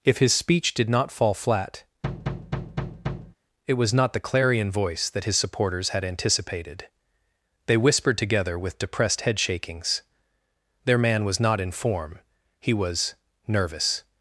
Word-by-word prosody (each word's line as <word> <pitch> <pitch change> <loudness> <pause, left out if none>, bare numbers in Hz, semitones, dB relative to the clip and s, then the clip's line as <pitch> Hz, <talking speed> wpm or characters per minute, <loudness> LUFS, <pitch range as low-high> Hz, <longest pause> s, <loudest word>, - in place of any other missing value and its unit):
If 135 - +5
his 130 -4 +6
speech 170 -1 +3
did 120 -2 0
not 120 +3 +2
fall 110 -3 +2
flat, 80 - -2 1.8
it - - +2
was 120 -2 +2
not 130 -2 +3
the - - -3
clarion 125 -6 +2
voice 95 -5 -1
that - - -5
his - - +2
supporters 95 -2 0
had 95 -1 -2
anticipated. 90 -1 -2 0.8
They 115 - +5
whispered 130 -1 +4
together 100 -5 0
with 95 +1 -7
depressed - - 0
headshakings. 90 -6 -1 0.8
Their 125 -1 +5
man 115 -3 +2
was 95 -2 0
not 110 -2 +3
in 90 -1 -4
form. 90 - -4 0.4
He 120 - +1
was 90 -6 -1 0.3
nervous. 95 -6 0
105 Hz, 140 wpm, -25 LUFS, 90-120 Hz, 1.8 s, his